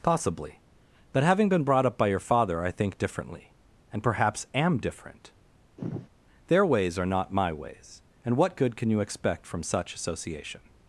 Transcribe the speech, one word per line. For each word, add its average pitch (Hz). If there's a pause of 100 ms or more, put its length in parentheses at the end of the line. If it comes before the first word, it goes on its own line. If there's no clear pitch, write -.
"Possibly. 85 (500)
But 135
having 190
been 180
brought 131
up 117
by 110
your 98
father, 92
I 90
think 101
differently, - (380)
and 110
perhaps 110
am 151
different. - (1160)
Their 190
ways 95
are 90
not 92
my 95
ways; - (220)
and 120
what 185
good 127
can 113
you 107
expect -
from 85
such -
association?" - (280)